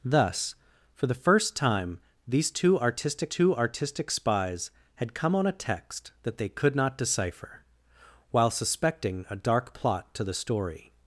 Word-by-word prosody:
Thus, - - +2 0.4
for - - -1
the 125 - +1
first 180 - +4
time, 95 - 0 0.3
these 150 +6 +2
two 185 +1 +4
artistic 145 +6 -1
two 175 +4 +3
artistic 140 +6 -2
spies 90 -5 0 0.3
had 120 -2 -6
come 160 +3 +1
on 195 0 +3
a 195 - +3
text 110 - -7
that 115 -1 -6
they 105 - -3
could 145 +6 +1
not 135 -1 +1
decipher, 90 -8 -2 0.7
while 115 -1 +5
suspecting 115 - -1
a 100 - -6
dark 115 +5 0
plot - - -2
to 110 - -4
the 95 -2 -5
story. 95 -9 -4
120 Hz, 155 wpm, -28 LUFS, 105-150 Hz, 0.7 s, while